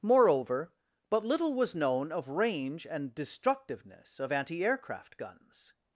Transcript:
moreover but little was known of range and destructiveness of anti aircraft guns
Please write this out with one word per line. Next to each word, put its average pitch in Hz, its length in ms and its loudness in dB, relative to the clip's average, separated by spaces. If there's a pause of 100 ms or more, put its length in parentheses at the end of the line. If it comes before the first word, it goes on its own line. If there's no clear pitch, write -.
moreover 165 720 4 (360)
but 214 160 2
little 311 280 0
was 247 220 2
known 143 360 0
of 156 180 -6
range 160 600 -2
and 143 240 -6
destructiveness 139 1040 -4
of 135 120 -4
anti 143 320 -2
aircraft 220 540 -4
guns - 560 -12 (220)